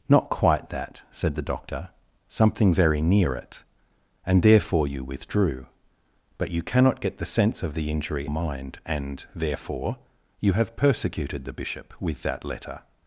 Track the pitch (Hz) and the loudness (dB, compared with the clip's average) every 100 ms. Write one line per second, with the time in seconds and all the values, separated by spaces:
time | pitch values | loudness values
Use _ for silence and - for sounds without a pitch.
0 | - 143 - - 95 78 - 69 69 - | 4 2 2 0 2 2 -2 -10 -10 -14
1 | _ - 82 73 69 67 - 69 90 _ | _ -4 -2 -2 -6 -8 -8 -10 -10 _
2 | _ _ _ - 110 - 104 82 82 76 | _ _ _ 2 2 4 2 6 4 2
3 | 80 101 80 62 - - _ _ _ _ | 2 4 2 -2 -10 -20 _ _ _ _
4 | _ _ - 95 107 110 - 85 73 69 | _ _ 2 4 6 6 4 0 0 -4
5 | 65 67 - 104 90 64 64 _ _ _ | -8 -10 -4 0 0 -2 -12 _ _ _
6 | _ _ _ - 82 85 - 127 131 - | _ _ _ -8 -4 -4 0 4 4 2
7 | 98 - 87 - 104 - 85 78 76 76 | -6 -4 -2 2 2 0 -6 -4 -2 -2
8 | - 73 73 76 82 67 67 - - 76 | -2 -6 -4 -2 -2 -4 -10 -12 -6 -6
9 | 69 69 - - 78 71 - 67 73 127 | -4 -10 -12 -4 -4 -4 -6 -6 -6 -6
10 | _ _ _ _ 101 95 113 - 143 131 | _ _ _ _ 0 2 -2 2 2 2
11 | 85 80 71 71 65 64 65 - - - | -2 -4 -6 -6 -8 -10 -10 -10 -14 -6
12 | 87 76 76 65 71 64 - 69 _ _ | -4 -2 -4 -4 -6 -8 -10 -14 _ _